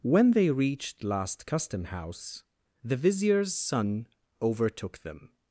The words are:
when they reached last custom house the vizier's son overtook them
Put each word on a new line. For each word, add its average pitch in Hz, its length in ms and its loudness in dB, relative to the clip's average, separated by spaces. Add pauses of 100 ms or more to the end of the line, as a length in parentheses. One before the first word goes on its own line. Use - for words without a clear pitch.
when 202 300 6
they 202 180 4
reached 135 540 -2
last 101 420 -4
custom 104 400 -4
house 87 580 -12 (400)
the 127 140 -2
vizier's 196 580 2
son 107 520 -2 (340)
overtook 113 580 -2
them 78 320 -14 (200)